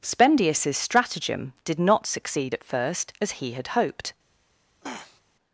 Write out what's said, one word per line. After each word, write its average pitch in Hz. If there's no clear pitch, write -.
Spendius's 208
stratagem 135
did 160
not 185
succeed -
at -
first 135
as -
he 123
had 127
hoped. -